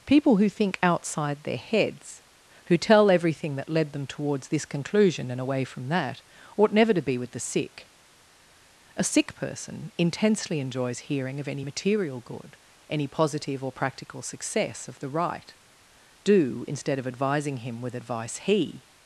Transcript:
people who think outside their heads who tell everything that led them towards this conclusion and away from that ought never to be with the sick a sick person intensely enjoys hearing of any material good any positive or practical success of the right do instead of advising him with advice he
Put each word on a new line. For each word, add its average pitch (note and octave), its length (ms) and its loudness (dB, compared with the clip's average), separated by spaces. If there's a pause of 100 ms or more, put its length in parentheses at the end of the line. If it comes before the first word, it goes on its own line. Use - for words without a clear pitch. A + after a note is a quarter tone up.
people C#4+ 320 6
who G#3 120 6
think F#3+ 320 -2
outside D3+ 600 0
their B2+ 140 -6
heads - 640 -2 (440)
who F3 100 6
tell G#3 340 6
everything E3 440 0
that C3+ 140 -8
led D#3+ 240 0
them C#3+ 140 -6
towards C#3+ 400 -4
this D3+ 180 -2
conclusion D3 640 0
and B2 100 -6
away C3 240 -2
from B2+ 260 -8
that D3+ 320 -4 (360)
ought G#3 160 4
never A3 200 6
to F3 80 2
be B2+ 180 -2
with B2 140 -8
the B2 60 -8
sick - 480 -6 (1080)
a G3 60 -2
sick - 320 0
person - 640 -10
intensely F3+ 600 0
enjoys B2+ 500 -6
hearing C3+ 300 -4
of C#3 80 -8
any C#3 180 -8
material C#3+ 580 -2
good - 360 -16 (320)
any D3 200 -2
positive D3 520 0
or C3 120 -6
practical - 500 -6
success - 640 -6
of - 140 -16
the C#3 80 -8
right E3 440 -4 (720)
do C#3 460 4
instead C#3 320 -2
of A#2+ 60 -6
advising C#3 520 -2
him A#2 220 -8
with B2 160 -8
advice A#2+ 420 -8
he F#3 480 0 (200)